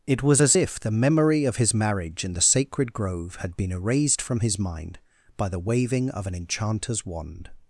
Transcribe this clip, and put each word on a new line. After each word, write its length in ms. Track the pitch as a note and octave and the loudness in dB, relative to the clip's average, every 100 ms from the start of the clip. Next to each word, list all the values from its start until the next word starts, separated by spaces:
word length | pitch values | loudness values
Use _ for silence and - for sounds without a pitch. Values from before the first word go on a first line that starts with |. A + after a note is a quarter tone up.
| - | 0
It 160 | C3 | 2
was 180 | C#3+ C#3 | 6 6
as 160 | C#3+ | 6
if 260 | F#3 C#3+ - | 4 2 -4
the 120 | A2 | -2
memory 540 | A2 C3 D#3 D#3 D#3 | 2 4 4 4 2
of 120 | C3+ G#2+ | 0 2
his 160 | A2 | 2
marriage 500 | G#2+ G#2+ G2+ E2 D#2+ | 2 0 0 -4 -6
in 120 | F#2+ | -6
the 60 | F2 | 0
sacred 520 | - B2+ C#3 - B2+ | 2 2 0 -2 -2
grove 440 | - G2 F2 F2 - | -2 -4 -4 -8 -8
had 200 | F2+ F2 | -8 -4
been 140 | F#2+ | -4
erased 500 | F2+ G2+ C3+ D3 - | -2 0 0 0 -2
from 200 | - A#2+ | -2 0
his 180 | A2+ G2+ | 0 0
mind 400 | F#2 D#2+ E2+ F2+ _ _ _ - | -2 -4 -10 -14 _ _ _ -4
by 120 | G2+ | -4
the 100 | F2+ | -2
waving 520 | F#2 A#2+ B2 B2+ C3 | 0 0 2 0 -2
of 160 | - F#2+ | -4 -6
an 80 | |
enchanter's 720 | F2+ E2+ - G#2+ A2 - A2+ F#2+ | -6 -6 -4 -2 -2 -2 -6 -6
wand. 440 | E2 D#2 E2 - - | -10 -10 -12 -16 -16